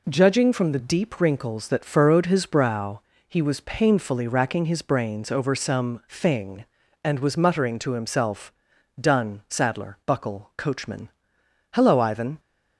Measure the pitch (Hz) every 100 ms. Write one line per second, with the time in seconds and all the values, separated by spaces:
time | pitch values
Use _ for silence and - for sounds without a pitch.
0 | - 139 190 214 247 240 170 139 123 170
1 | 220 - 170 139 120 110 - 127 - 160
2 | 147 165 175 190 - 151 123 107 101 101
3 | _ _ _ 175 147 139 - - 220 202
4 | - 123 117 127 131 175 165 165 - 135
5 | 113 107 110 123 135 135 - 131 123 120
6 | _ - 185 127 95 98 - _ _ _
7 | 156 139 139 151 180 160 123 117 139 120
8 | 113 139 113 104 - _ _ _ _ -
9 | 135 135 110 101 _ - 123 104 101 95
10 | - 131 113 98 - - 151 131 - -
11 | - _ _ _ _ _ _ - 254 139
12 | 113 110 120 151 _ _ _